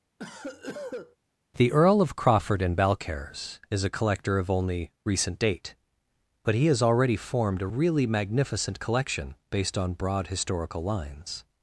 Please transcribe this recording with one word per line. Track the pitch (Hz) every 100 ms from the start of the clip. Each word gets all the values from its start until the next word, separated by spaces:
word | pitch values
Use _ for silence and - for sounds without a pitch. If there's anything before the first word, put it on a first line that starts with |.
| _ _ - - - - - 587 539 480 165 _ _ _ _ -
The | 120
Earl | 151 175 208
of | 170 -
Crawford | - 110 - 101
and | 92
Balcarres | 87 98 98 - 76 73 - - - _
is | 101
a | 95
collector | - 110 95 - 98
of | 92
only | 92 92 90 82 _
recent | 107 95 - 87
date, | 113 - - - _ _ _ _ _ _
but | -
he | 110
has | 160 120
already | 120 117 131
formed | 104 - 127 107 92
a | 95
really | 113 170 156 120
magnificent | 107 101 120 135 107 - 95
collection | - 120 135 - 71 - _
based | 101 92 104
on | 90
broad | 90 95 95 90
historical | 95 - 90 82 85
lines. | 87 107 73 71 85 - _ _